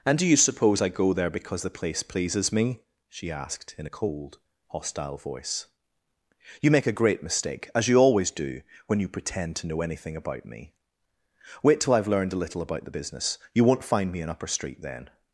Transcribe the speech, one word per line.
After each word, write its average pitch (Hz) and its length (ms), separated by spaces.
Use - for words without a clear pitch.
'And 143 120
do 180 80
you 160 120
suppose 117 440
I 98 80
go 95 240
there 87 160
because 90 320
the 95 80
place - 320
pleases 92 500
me?' 117 280
she - 220
asked 73 480
in 80 80
a 76 120
cold, 73 440
hostile 71 500
voice. - 500
'You 147 100
make 147 160
a 113 60
great 104 320
mistake, - 500
as 113 140
you 123 100
always 117 320
do 69 320
when 104 140
you 92 80
pretend 87 480
to - 120
know 80 140
anything 80 340
about 67 300
me. 57 280
Wait 151 160
till 131 140
I've 107 140
learned 95 260
a 90 80
little 85 200
about 80 220
the 73 80
business; 71 500
you 120 100
won't 127 220
find 98 260
me 87 100
in 80 80
Upper 80 200
Street - 320
then. 62 300